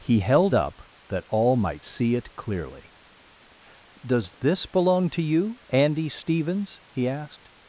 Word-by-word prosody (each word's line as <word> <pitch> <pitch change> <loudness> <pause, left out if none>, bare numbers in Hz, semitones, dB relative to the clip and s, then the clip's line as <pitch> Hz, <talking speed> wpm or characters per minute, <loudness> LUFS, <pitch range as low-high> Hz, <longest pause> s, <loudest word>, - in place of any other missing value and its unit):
He 115 -3 +4
held 145 - +4
up, - - -1 0.2
that - - -4
all 115 +4 +4
might 85 - -2
see 120 -1 -1
it 120 - -6
clearly. 95 -7 -8 1.1
"Does 120 -7 -1
this 155 +8 +1
belong 180 -2 +3
to 170 - -2
you, 170 +9 0
Andy 150 +4 +3
Stevens?" 170 +7 -3
he 125 -2 -2
asked. 145 +3 -7
145 Hz, 140 wpm, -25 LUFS, 120-170 Hz, 1.1 s, He